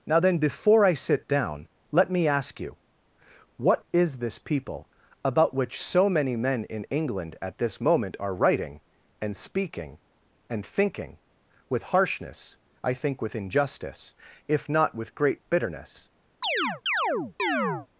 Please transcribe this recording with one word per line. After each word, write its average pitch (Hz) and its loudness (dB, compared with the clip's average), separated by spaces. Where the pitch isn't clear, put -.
Now, 160 4
then, 180 4
before 208 4
I 185 6
sit - 0
down, 90 -2
let 156 4
me 175 2
ask 143 -2
you 71 -8
what 143 2
is 170 2
this 117 -4
people, 90 -4
about 135 4
which 131 -2
so 190 2
many 139 0
men 123 0
in 107 -8
England 110 -4
at 95 -8
this 117 -2
moment 117 2
are 98 -2
writing, 92 0
and 104 -4
speaking, 85 -6
and 107 -4
thinking, - -4
with - -4
harshness, - 0
I 127 0
think 139 -4
with 110 -4
injustice, 101 -4
if 147 -2
not 156 2
with 113 -8
great - 0
bitterness? 101 -4